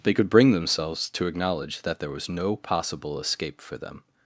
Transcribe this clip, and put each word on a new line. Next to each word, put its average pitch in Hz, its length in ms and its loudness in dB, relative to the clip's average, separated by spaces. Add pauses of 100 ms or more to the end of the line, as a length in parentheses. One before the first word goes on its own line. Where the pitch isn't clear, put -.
They 104 100 4
could 98 160 4
bring 127 220 10
themselves 80 600 -2
to 90 160 -4
acknowledge 85 560 -4
that 85 160 -4
there 73 100 -6
was 71 180 -8
no 92 280 -2
possible 76 640 -4
escape - 420 -6
for - 160 -14
them. - 260 -16 (220)